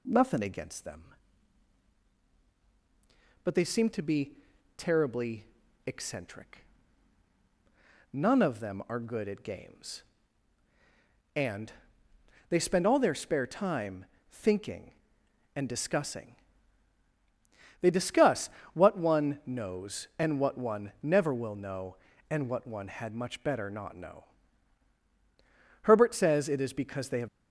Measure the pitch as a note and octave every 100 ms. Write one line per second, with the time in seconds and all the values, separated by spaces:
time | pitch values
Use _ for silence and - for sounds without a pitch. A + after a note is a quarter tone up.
0 | - A3+ C4 D3 G2+ F#2 D#2 - - D2+
1 | D#2+ - _ _ _ _ _ _ _ _
2 | _ _ _ _ _ _ _ _ _ _
3 | _ _ _ _ - F3 - - A3 G#3
4 | D#3 D3+ C#3 - - _ _ - - D#3+
5 | C#3+ A#2+ A#2+ A2 - _ _ _ - -
6 | - G#2+ F2+ - - - - _ _ _
7 | _ _ _ _ _ _ _ _ _ -
8 | _ C3+ F#3 C4+ F3 G#2+ A2 G2 - A#2+
9 | A2+ A#2 G2+ G2+ - F#2+ G1+ - - -
10 | _ _ _ _ _ _ _ _ _ _
11 | _ _ _ D3+ C3+ G2+ A2 - - _
12 | _ - _ - _ E3+ - F#3 F#3 C#4
13 | A#3 C#3 - D3+ A#2+ - G3 C#3+ G#2 F#2
14 | F#2 _ _ - A3+ G#3 G#3+ F2 - _
15 | _ _ _ _ _ C#3+ C3+ A#2+ - D#3
16 | C#3+ - - - _ _ _ _ _ _
17 | _ _ _ _ _ _ - - F3+ F3
18 | - D#4+ C4+ B2 - - - D#3+ G3 G3+
19 | E3 D#3 D3 C#3+ - B2 G2 F#2 G2 -
20 | - - E3 C#3+ C#3 - A#2+ G#2 G2+ -
21 | C#3+ F#3+ D#3+ B2 A2+ G#2 G2 F#2+ F#2 -
22 | - _ _ D#3 B2+ B2+ B2 G#2+ F#2+ -
23 | A2+ A2 B2 - D3+ C3 G2+ G#2 G2 F2+
24 | E2 - - _ _ _ _ _ _ _
25 | _ _ _ _ _ _ _ - - A3
26 | A#3 - F3 D3 C#3+ C#3 C3 - C#3 D3
27 | B2+ B2 A#2+ _ _